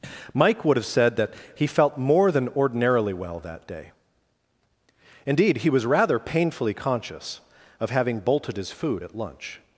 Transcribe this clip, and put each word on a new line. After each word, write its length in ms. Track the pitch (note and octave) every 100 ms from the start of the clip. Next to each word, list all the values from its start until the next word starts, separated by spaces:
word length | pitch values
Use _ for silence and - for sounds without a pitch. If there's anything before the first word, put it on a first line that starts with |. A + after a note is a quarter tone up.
| - - -
Mike 320 | C3+ F3+ A3
would 120 | D#3+ B2+
have 80 |
said 300 | G#2+ - A#2+ A2+
that 160 | G#2+ - -
he 120 | - D3
felt 300 | - D3 -
more 340 | C3 E3 G3
than 180 | D3 B2
ordinarily 640 | C#3 C3+ A#2+ B2 B2 G#2
well 260 | F2+ F2 E2+
that 280 | E2 D#2+ -
day. 240 | E2 D#2 _ _ _ _ _ _ _ _ _ _ _ _ -
Indeed, 320 | - C#3+ G#3 B2
he 120 | D#3
was 160 | C3
rather 340 | A#2 D3+ A3 A#2
painfully 540 | - E3 E3+ - A2+
conscious 680 | G2 C#3 A#2+ - D#2 - - _ _ - _
of 100 | A2
having 300 | C3 B2 A2+
bolted 380 | F#2 C#3+ C#3+ G2
his 140 | F#2
food 320 | - D#3+ G2
at 140 | F2
lunch. 460 | G2 G2+ C2 - - _